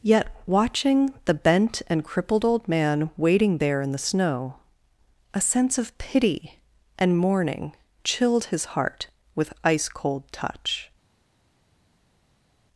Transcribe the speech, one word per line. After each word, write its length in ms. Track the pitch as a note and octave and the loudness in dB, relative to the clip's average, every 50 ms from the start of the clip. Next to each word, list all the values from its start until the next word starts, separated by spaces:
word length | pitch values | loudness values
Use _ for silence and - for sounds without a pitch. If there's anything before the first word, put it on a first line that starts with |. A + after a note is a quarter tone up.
| - | 4
Yet, 240 | G#3+ A3 A3 - - - - - | 4 4 4 2 -2 -10 -14 -4
watching 640 | - F#3 G3+ A3 B3 - - - C#4 C4+ C4+ C#4 C4+ - - _ | 0 2 2 2 2 -2 -2 0 2 2 4 2 0 -2 -4 _
the 100 | - E3 | -2 -2
bent 480 | D3+ - E3 E3+ F#3 A3 A3+ - - - - | 2 4 4 4 4 2 2 -2 -8 -4 -2
and 180 | F3 D#3+ D3+ | -2 -2 -2
crippled 400 | - - F#3 F3+ - A3 G#3+ A3 | -4 -6 -6 -2 0 -2 0 2
old 200 | A#3 A#3 A3+ - | 2 0 0 -2
man 440 | - E3 D#3+ D#3 D3+ D3 D3 D#3 D#3 - - | -2 0 0 2 2 0 0 -2 -4 -2 0
waiting 400 | D3+ E3 F3+ G3+ G#3+ G#3 F3 C#3+ | 2 2 4 4 4 2 2 2
there 240 | D3+ C#3+ C#3+ C#3 | 0 0 0 -2
in 100 | C#3 C#3 | -2 -4
the 60 | C3+ C#3 | -6 -6
snow, 580 | - - - F#3+ F#3+ E3 C#3 B2 C3 C3 C3+ - _ _ _ _ _ _ _ _ _ _ _ _ _ _ - | -4 -2 0 0 0 0 -2 -2 -6 -8 -10 -14 _ _ _ _ _ _ _ _ _ _ _ _ _ _ -6
a 80 | G3+ | -4
sense 360 | - - - B3 B3+ B3+ - - | -4 0 2 2 0 2 0 -4
of 200 | A3+ - _ _ | -4 -6 _ _
pity 600 | - - - C4+ - G#3 - - - - - _ _ _ _ _ _ _ _ - | -14 -2 0 2 2 2 0 -2 -8 -16 -20 _ _ _ _ _ _ _ _ 0
and 200 | F#3 F3+ F3 F3 | 2 2 4 2
mourning 560 | F3+ F#3+ G3 F#3+ F3 D3 - - - D3+ - _ _ _ _ _ | 2 2 2 0 0 -2 -4 -6 -10 -12 -14 _ _ _ _ _
chilled 440 | _ - - - B3 A#3+ A#3+ A#3 A3 | _ -8 -2 0 2 2 2 0 0
his 180 | - F#3+ D#3+ - | -2 -4 -6 -4
heart 440 | - - D3+ C3+ - - _ - - _ _ _ _ _ | -4 -4 -2 -2 -4 -4 _ -16 -16 _ _ _ _ _
with 160 | D#3 D#3 D3+ - _ | -4 -4 -4 -6 _
ice 280 | - E3 D#3+ D3+ - - | 0 0 0 0 -2 -6
cold 340 | - - - C#3+ C#3 C3+ C3+ _ | -8 -4 -4 -4 -4 -4 -8 _
touch. 580 | - - - - - - _ - - - - - _ _ _ _ _ _ _ _ _ _ _ _ _ _ _ _ _ _ _ _ _ _ _ _ _ _ _ _ _ _ _ _ _ _ _ _ _ | -12 -8 -8 -8 -8 -8 _ -6 -6 -6 -8 -18 _ _ _ _ _ _ _ _ _ _ _ _ _ _ _ _ _ _ _ _ _ _ _ _ _ _ _ _ _ _ _ _ _ _ _ _ _